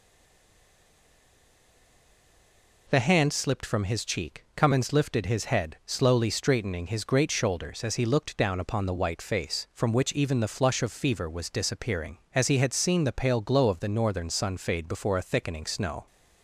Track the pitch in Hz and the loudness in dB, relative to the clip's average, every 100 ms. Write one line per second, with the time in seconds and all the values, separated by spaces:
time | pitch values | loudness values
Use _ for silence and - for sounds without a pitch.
0 | _ _ _ _ _ _ _ _ _ _ | _ _ _ _ _ _ _ _ _ _
1 | _ _ _ _ _ _ _ _ _ _ | _ _ _ _ _ _ _ _ _ _
2 | _ _ _ _ _ _ _ _ - 139 | _ _ _ _ _ _ _ _ 0 2
3 | 120 180 147 - - 127 - 110 98 110 | 6 4 4 0 -2 -2 -2 -2 0 -2
4 | - - 78 - _ - 151 135 120 143 | -4 -6 -6 -12 _ 2 4 4 2 0
5 | 147 120 90 113 - 113 80 - - - | 2 -2 0 -2 0 -2 -2 -10 -10 2
6 | 127 123 113 - - 127 101 87 85 110 | 4 4 2 0 2 2 0 -6 -4 -6
7 | - 135 156 - 110 87 76 - 113 - | 0 2 2 0 0 -2 -6 -8 -4 -2
8 | 117 147 - - 110 92 90 110 95 90 | 2 2 0 -2 0 0 -2 -2 -2 0
9 | 90 85 - 104 78 - - - 120 113 | -2 -4 -2 -2 -2 -8 -8 -2 0 2
10 | 139 147 139 131 107 - 131 - 120 - | 0 0 0 2 0 2 2 2 -4 -2
11 | 143 104 85 82 82 113 - 110 - 90 | -2 -2 -4 -6 -6 -4 -4 -4 -4 -4
12 | 76 85 _ 131 127 135 131 - - 175 | -6 -14 _ 0 2 2 2 0 2 2
13 | 135 - 131 123 104 131 123 87 104 107 | 2 0 0 0 2 4 4 2 -2 0
14 | 113 95 85 - 104 92 - 85 82 101 | 0 0 -4 -2 -2 -2 -2 -2 -4 -4
15 | 110 92 - 127 - 80 78 - 101 - | 0 -2 0 -4 -2 -8 -8 -4 -4 -6
16 | - _ _ _ | -14 _ _ _